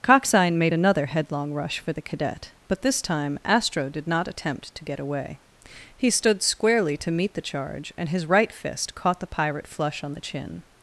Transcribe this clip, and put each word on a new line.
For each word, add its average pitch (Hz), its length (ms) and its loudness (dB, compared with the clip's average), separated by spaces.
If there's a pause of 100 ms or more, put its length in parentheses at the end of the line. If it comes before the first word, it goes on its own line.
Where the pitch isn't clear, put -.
Coxine 196 540 6
made 165 160 4
another 170 360 4
headlong 147 460 -2
rush 147 280 -6
for 160 120 -6
the 156 80 -6
cadet, - 520 -6 (160)
but - 140 -2
this 269 180 0
time 147 440 -2
Astro 180 440 0
did 151 180 -8
not 170 220 0
attempt - 460 -6
to 151 100 -14
get 143 140 -6
away. 139 420 -6 (560)
He 254 120 2
stood 214 340 2
squarely 214 560 2
to - 120 -4
meet 175 240 0
the 165 60 -4
charge 143 560 -8
and 170 120 -4
his 175 160 -2
right 190 280 4
fist - 420 -8
caught - 240 0
the 185 80 -8
pirate 151 400 -2
flush - 380 -4
on 143 100 -8
the - 60 -10
chin. 165 420 -10 (200)